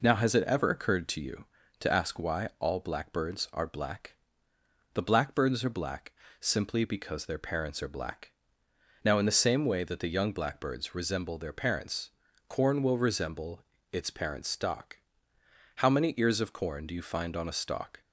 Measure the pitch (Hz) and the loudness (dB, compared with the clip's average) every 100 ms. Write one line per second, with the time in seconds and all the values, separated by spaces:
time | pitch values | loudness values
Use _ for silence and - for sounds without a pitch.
0 | 113 110 113 117 - 135 - - - 95 | 6 6 6 4 4 2 2 0 2 0
1 | 82 - 65 - - _ _ _ - 92 | 0 -6 -6 -10 -16 _ _ _ 2 2
2 | 85 - 82 82 110 _ 80 92 90 76 | 2 -4 -2 -2 -4 _ -2 -2 -4 -6
3 | - - 80 - - - 82 73 71 - | -4 -4 -4 -4 -6 -4 -4 -4 -6 -8
4 | - _ _ _ _ _ _ _ _ - | -14 _ _ _ _ _ _ _ _ -4
5 | 95 113 139 - 135 123 127 110 73 71 | 4 4 4 2 2 2 -2 -2 -6 -6
6 | - _ - - - 110 101 117 113 98 | -12 _ -20 -4 0 2 2 0 0 -2
7 | - 76 - 78 - 82 76 - 69 69 | -6 -8 -6 -8 -4 -4 -2 -6 -8 -6
8 | 60 - - _ _ _ _ _ _ _ | -8 -10 -20 _ _ _ _ _ _ _
9 | 107 104 104 - 123 131 143 92 90 87 | 2 4 4 4 6 4 2 0 -2 -4
10 | 87 90 104 92 76 - 73 62 - 90 | -2 0 0 0 -4 -4 -8 -6 -6 -6
11 | 85 92 85 82 78 - 127 87 - - | -2 -2 -4 -6 -8 -4 -2 -2 -4 -8
12 | - _ _ _ _ - 135 143 135 123 | -8 _ _ _ _ 2 4 4 2 4
13 | 120 104 80 80 80 87 _ _ _ 90 | 2 2 -4 -4 -8 -10 _ _ _ -4
14 | - - 80 69 - - 92 80 - - | -4 -4 -4 -4 -6 -2 -2 -4 -10 -20
15 | _ _ _ _ _ _ _ - 131 139 | _ _ _ _ _ _ _ 2 4 6
16 | 160 123 117 107 110 - 90 73 80 85 | 2 4 2 4 -2 -2 -4 -4 -6 -8
17 | - 85 85 85 82 - - - - - | -4 -4 -2 -4 -4 -4 -4 -4 -6 -14
18 | _ | _